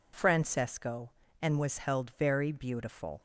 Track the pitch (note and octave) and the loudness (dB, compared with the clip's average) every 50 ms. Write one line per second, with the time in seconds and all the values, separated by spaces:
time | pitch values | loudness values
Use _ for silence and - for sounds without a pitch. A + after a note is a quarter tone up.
0 | _ _ - - - F#3+ E3+ D#3+ D#3 - - C#3 B2 - - - - B2 A#2 A#2+ | _ _ -6 2 4 6 6 6 2 0 0 -2 -2 -2 -4 -8 -8 -6 -6 -6
1 | A#2+ A#2+ _ _ _ _ _ _ - D#3+ D3+ D3 D3 C#3 - - - C#3+ C#3 C3 | -10 -14 _ _ _ _ _ _ 0 0 2 2 2 0 -2 -4 -2 0 0 0
2 | B2+ A#2 - - D3+ C#3+ C#3 C#3 C#3+ D3 D3+ C#3 B2+ B2+ B2 A#2 A#2 G#2+ - - | -2 -4 -2 0 2 2 4 2 0 -2 -4 -4 -4 -4 -4 -4 -4 -8 -10 -8
3 | - D#2+ D2 - | -8 -8 -8 -8